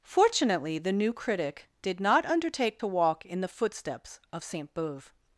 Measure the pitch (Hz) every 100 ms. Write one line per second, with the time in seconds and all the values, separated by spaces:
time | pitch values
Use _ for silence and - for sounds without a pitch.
0 | - - 453 - 254 175 147 160 180 196
1 | 214 233 - 196 143 - - _ 190 185
2 | 202 277 - 330 330 - 233 - 208 180
3 | 165 160 - 180 185 - 220 - - 117
4 | - - _ 165 - 165 143 - 160 139
5 | - _ _